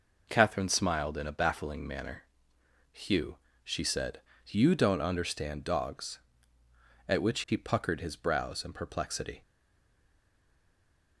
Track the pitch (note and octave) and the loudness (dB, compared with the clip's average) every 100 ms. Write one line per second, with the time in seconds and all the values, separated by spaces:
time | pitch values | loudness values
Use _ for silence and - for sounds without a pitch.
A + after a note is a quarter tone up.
0 | _ _ _ A#2+ G#2+ - F#2+ - F#2 D#2+ | _ _ _ 6 6 6 0 2 2 2
1 | D2+ D2+ D2 D2 E2 - D2+ D2 C#2+ C#2 | -2 -4 -6 0 0 0 -8 -8 -8 -8
2 | C2+ - _ _ _ _ _ _ _ - | -8 -12 _ _ _ _ _ _ _ -18
3 | - F#2+ C2 - _ _ - - D#2 - | 2 2 2 -10 _ _ -8 -4 -2 -2
4 | B1+ - _ - - G2+ C#3 F3+ G#2+ F#2 | -4 -8 _ -20 -4 4 4 6 4 4
5 | E2 F2 E2+ - D2 D2 C#2+ E2 C2 - | 0 0 -2 -4 -6 -6 -2 -2 -2 -8
6 | - - _ _ _ _ _ _ _ - | -12 -14 _ _ _ _ _ _ _ -16
7 | - F#2 G2 - - G#2+ - A#2+ - D#2 | -2 2 2 0 -2 -2 2 0 0 -2
8 | E2+ - E2+ D2 B1+ F#2 - E2 E2+ - | -4 -4 0 0 0 -8 -10 -8 -6 -4
9 | D#2+ - - - _ _ _ _ _ _ | -4 -6 -8 -10 _ _ _ _ _ _
10 | _ _ _ _ _ _ _ _ _ _ | _ _ _ _ _ _ _ _ _ _
11 | _ _ | _ _